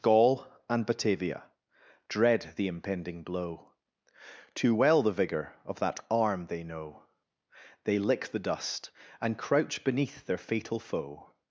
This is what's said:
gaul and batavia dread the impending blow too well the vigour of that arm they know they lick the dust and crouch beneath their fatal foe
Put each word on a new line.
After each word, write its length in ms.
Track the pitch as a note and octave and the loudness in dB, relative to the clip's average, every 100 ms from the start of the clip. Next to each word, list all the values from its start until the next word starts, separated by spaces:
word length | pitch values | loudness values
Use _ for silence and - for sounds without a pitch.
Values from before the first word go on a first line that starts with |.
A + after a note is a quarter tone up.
gaul 460 | A#2 A2 A#2+ C3 - - - | 6 6 6 4 -4 -20 -2
and 200 | A#2+ A2 | -2 0
batavia 640 | A#2 A2 F#2 F2+ C#2 - _ _ _ - _ _ | 0 0 0 -2 -4 -12 _ _ _ -20 _ _
dread 460 | G#2+ A#2 A2+ - | 2 4 4 -2
the 120 | - G2 | -4 -2
impending 540 | E2+ G2 F#2 F2 E2+ | -2 -4 -4 -6 -10
blow 540 | E2 F2+ F2 D#2+ - _ _ _ _ _ - - - | -6 -4 -4 -8 -14 _ _ _ _ _ -20 -20 -14
too 180 | - B2 | 0 2
well 300 | A2+ C#3 D#3+ | 4 6 6
the 80 | A2 | 4
vigour 440 | F#2+ F2+ D#2+ D2+ - | 2 0 0 -6 -12
of 140 | - F#2+ | -12 -2
that 220 | F2+ - _ | -2 -4 _
arm 380 | A2+ A2 F#2+ E2+ | 0 2 0 -4
they 160 | E2+ | -8
know 400 | E2 E2 D#2 D2+ _ _ _ _ _ - - _ | -6 -8 -10 -14 _ _ _ _ _ -20 -20 _
they 160 | - G#2 | 0 0
lick 300 | G#2 C3 - | 2 0 -2
the 100 | A2 | -6
dust 500 | F#2 D#2+ - - - - - - | -4 -4 -4 -8 -12 -20 -20 -4
and 160 | A#2 A2+ | -4 -4
crouch 460 | - D3 D#3+ - | 0 0 0 -2
beneath 420 | - B2 C#3 - | -2 0 -2 -6
their 140 | - F2+ | -4 -4
fatal 400 | - A2+ - A2+ | -2 -4 -2 -6
foe 500 | - F2 C#2+ D2+ - _ _ | -4 -6 -6 -12 -18 _ _